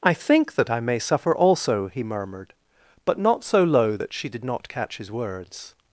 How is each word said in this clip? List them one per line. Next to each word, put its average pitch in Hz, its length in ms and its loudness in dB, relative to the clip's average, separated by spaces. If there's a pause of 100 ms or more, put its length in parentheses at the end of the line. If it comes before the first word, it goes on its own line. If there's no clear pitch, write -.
"I 175 120 4
think 311 400 2
that 120 160 2
I 117 80 0
may 117 180 0
suffer 156 380 0
also," 143 500 2
he 107 180 -8
murmured, 98 520 -10 (500)
but - 140 0
not 214 240 2
so 196 200 4
low 117 340 4
that - 180 -6
she - 160 -8
did 110 160 -10
not 123 240 -6
catch - 300 -8
his 101 120 -14
words. 101 640 -10 (180)